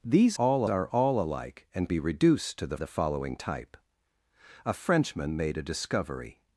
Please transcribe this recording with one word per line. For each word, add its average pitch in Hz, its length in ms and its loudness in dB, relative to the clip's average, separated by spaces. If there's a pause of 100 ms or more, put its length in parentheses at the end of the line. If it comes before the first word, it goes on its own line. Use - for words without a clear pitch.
These 196 360 4
all 127 340 2
are 95 200 0
all 127 300 2
alike 71 540 -6
and 90 160 -2
be 85 140 -2
reduced 85 580 2
to - 80 -4
the 73 120 -6
the 76 120 -8
following 71 500 -2
type: - 420 -8 (880)
A 110 80 -2
Frenchman 78 640 0
made 78 200 -2
a 78 60 -4
discovery. 71 800 -6 (140)